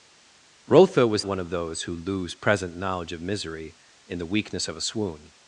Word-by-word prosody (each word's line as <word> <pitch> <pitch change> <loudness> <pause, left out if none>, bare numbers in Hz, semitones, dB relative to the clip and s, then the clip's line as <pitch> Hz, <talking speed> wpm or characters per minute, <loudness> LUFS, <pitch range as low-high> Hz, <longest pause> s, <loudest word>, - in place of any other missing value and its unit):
Rotha 185 -9 +8
was 105 -3 0
one 100 0 -3
of 90 -2 -7
those 85 -3 -4
who 85 - -7
lose 90 0 -5
present 95 -5 0
knowledge 90 -2 -5
of 85 -1 -10
misery 80 -5 -7 0.3
in 90 - -9
the 85 - -7
weakness 105 +4 -2
of - - -8
a - - -13
swoon. 85 -8 -5
90 Hz, 185 wpm, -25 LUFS, 85-100 Hz, 0.3 s, Rotha